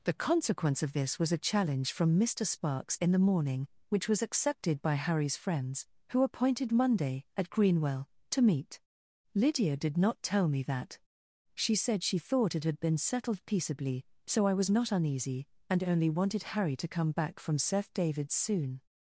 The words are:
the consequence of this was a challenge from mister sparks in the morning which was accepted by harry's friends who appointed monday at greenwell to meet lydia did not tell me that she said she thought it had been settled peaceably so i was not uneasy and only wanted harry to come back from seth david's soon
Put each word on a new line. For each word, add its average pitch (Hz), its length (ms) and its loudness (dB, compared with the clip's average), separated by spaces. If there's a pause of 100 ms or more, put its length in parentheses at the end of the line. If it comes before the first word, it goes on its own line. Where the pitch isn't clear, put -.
the 170 100 0
consequence 220 680 0
of 143 140 -4
this 139 260 -4
was 165 140 2
a - 140 -4
challenge 147 440 0
from 165 260 2
mister 220 280 0
sparks - 560 -4
in 175 100 2
the 185 140 4
morning 139 420 0 (220)
which 202 180 -2
was 214 140 0
accepted 220 600 -2
by 151 120 0
harry's 147 420 0
friends 135 520 -4 (240)
who 254 120 2
appointed 254 480 0
monday 202 540 2 (100)
at 185 140 -2
greenwell 156 580 2 (220)
to 269 120 0
meet 175 380 2 (540)
lydia 202 420 2
did 151 220 -2
not 202 260 2
tell 190 240 0
me 135 160 0
that 131 360 -6 (540)
she - 220 0
said 208 260 -2
she - 160 -2
thought 226 380 0
it 147 80 -2
had 160 160 -2
been 160 160 2
settled 233 500 -4
peaceably 135 600 -2 (200)
so 208 220 2
i 190 60 2
was 190 160 2
not 226 240 2
uneasy 135 560 -2 (200)
and 180 140 2
only 170 260 2
wanted 190 460 -2
harry 170 220 0
to 170 100 -6
come 160 240 0
back 160 260 -4
from 151 200 -2
seth 196 360 -2
david's 151 420 -2
soon 139 440 -2 (240)